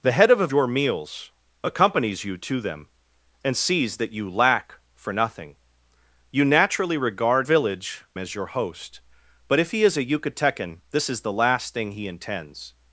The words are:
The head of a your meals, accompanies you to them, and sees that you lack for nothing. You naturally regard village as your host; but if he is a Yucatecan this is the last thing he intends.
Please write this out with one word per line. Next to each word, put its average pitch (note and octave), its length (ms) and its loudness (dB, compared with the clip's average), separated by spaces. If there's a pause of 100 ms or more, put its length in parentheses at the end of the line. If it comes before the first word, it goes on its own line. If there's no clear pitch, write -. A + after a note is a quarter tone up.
The B2+ 80 4
head G3 200 8
of A3 100 6
a F3+ 80 2
your C#3 180 2
meals, A#2+ 640 -4 (320)
accompanies C3+ 640 0
you F#2 140 -6
to C3 200 -4
them, E2 280 -6 (580)
and C3 100 0
sees D3 420 -2
that A2 160 -4
you G#2+ 180 -6
lack A#2 480 0 (160)
for - 180 -8
nothing. G2 440 -4 (760)
You C#3 120 0
naturally E3+ 540 2
regard B2 500 0
village B2+ 640 -2 (120)
as F#2+ 160 -8
your G2 140 -6
host; - 520 -8 (480)
but C#3+ 100 4
if E3+ 120 0
he A3 120 0
is G3 140 6
a C#3+ 80 0
Yucatecan B2+ 760 -2 (100)
this D3 180 -2
is B2 140 -4
the G#2+ 100 -2
last A#2+ 400 0
thing G#2+ 200 -6
he G#2 140 -10
intends. F2 680 -10 (200)